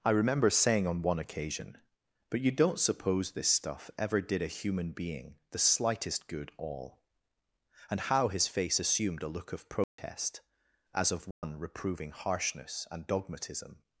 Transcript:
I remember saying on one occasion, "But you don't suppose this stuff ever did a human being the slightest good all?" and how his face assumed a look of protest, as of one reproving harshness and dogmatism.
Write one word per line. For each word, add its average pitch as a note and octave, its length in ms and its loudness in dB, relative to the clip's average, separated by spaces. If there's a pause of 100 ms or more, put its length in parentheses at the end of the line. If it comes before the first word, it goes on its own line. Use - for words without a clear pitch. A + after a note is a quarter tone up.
I A2+ 60 4
remember A2+ 400 6
saying G#2 380 6
on E2+ 160 0
one E2+ 160 4
occasion, - 600 -6 (520)
"But B2 100 0
you C3 80 4
don't D3+ 300 4
suppose F#2+ 540 2
this - 160 0
stuff - 500 0
ever G#2 200 2
did F#2 220 0
a E2+ 60 0
human F2 460 -2
being D2 440 -8 (140)
the E2 80 -6
slightest - 680 2
good D2 320 -6
all?" C2+ 440 -10 (880)
and G2+ 120 -4
how C3 280 2
his F#2+ 200 2
face - 320 0
assumed F2+ 420 0
a D#2+ 60 -4
look E2 260 -6
of - 160 -10
protest, - 720 -4 (500)
as F#2 200 0
of F2 160 -6
one D#2 320 -10
reproving E2 500 -6
harshness - 800 -4
and E2 160 -8
dogmatism. - 760 -6 (160)